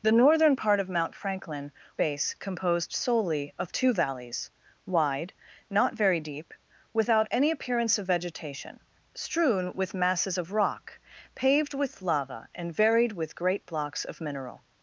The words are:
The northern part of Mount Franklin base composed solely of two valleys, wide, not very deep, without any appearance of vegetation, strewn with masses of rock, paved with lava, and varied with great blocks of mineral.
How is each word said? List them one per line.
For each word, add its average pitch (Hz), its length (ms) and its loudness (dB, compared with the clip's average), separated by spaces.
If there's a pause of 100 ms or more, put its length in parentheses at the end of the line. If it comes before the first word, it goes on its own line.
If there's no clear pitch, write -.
The 220 80 4
northern 294 440 6
part 208 240 2
of 190 100 -2
Mount 170 240 -2
Franklin 156 580 -6 (200)
base 147 440 -2
composed 175 560 -2
solely 175 680 0
of 180 140 -4
two 254 220 2
valleys, 131 580 -2 (340)
wide, 160 480 0 (360)
not 220 260 2
very 196 240 2
deep, 151 340 -10 (400)
without 220 380 2
any 269 180 2
appearance 247 480 -2
of 190 100 -6
vegetation, 170 760 -4 (340)
strewn 202 600 0
with 185 200 -2
masses 180 420 0
of 170 140 -6
rock, 185 480 -2 (360)
paved 285 380 2
with 277 280 -4
lava, 143 520 -2
and 170 220 -6
varied 226 380 4
with 165 240 -6
great 185 280 0
blocks 147 380 -4
of - 160 -10
mineral. 135 420 -6 (220)